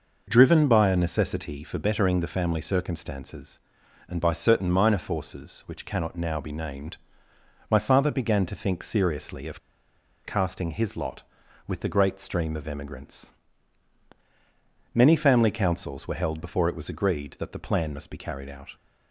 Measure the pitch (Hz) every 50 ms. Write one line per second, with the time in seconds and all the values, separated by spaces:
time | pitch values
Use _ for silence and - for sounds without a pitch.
0 | _ _ _ _ _ - 101 117 131 131 170 156 151 135 120 110 104 98 95 90
1 | 87 85 - - 95 - - 90 - - 76 71 76 - - 82 76 104 107 -
2 | 101 92 92 90 85 82 - 92 87 85 82 80 78 - 98 92 87 - 85 -
3 | - - 71 69 65 - - 73 67 - - _ _ _ _ _ _ _ _ _
4 | - - 87 85 82 85 82 - - 117 113 - 95 90 87 92 101 110 107 90
5 | - - 87 78 78 - - 69 71 - - - - - 85 - - - - 95
6 | 82 80 - 82 85 82 78 78 73 76 76 80 80 73 69 69 73 80 - -
7 | _ _ _ _ _ _ _ _ _ _ _ _ _ _ - 104 - - 131 135
8 | 131 143 131 135 117 113 107 101 95 - 98 - - 101 92 85 - - - 107
9 | 95 87 76 71 - - 78 69 69 80 - - _ _ _ _ _ _ _ _
10 | _ _ _ _ _ - - 104 95 90 - - 90 82 76 92 113 98 - 82
11 | 73 65 - - - _ _ _ _ _ - - _ - 95 - - 95 85 101
12 | 98 98 - - - - - 90 82 80 78 78 69 76 73 71 71 69 69 65
13 | 69 - - - - - _ _ _ _ _ _ _ _ _ _ _ _ _ _
14 | _ _ - _ _ _ _ _ _ _ _ _ _ _ _ _ _ _ _ 117
15 | 123 143 165 139 - 143 131 120 117 107 - - 104 87 85 - - 80 69 67
16 | - - 80 78 90 80 80 80 82 - - 95 85 85 85 80 73 - 82 -
17 | 101 98 85 73 71 69 - _ - - - 82 - - 107 90 82 78 73 69
18 | - - - 73 - 82 73 67 67 69 71 69 69 - - _ _ _ _ _
19 | _ _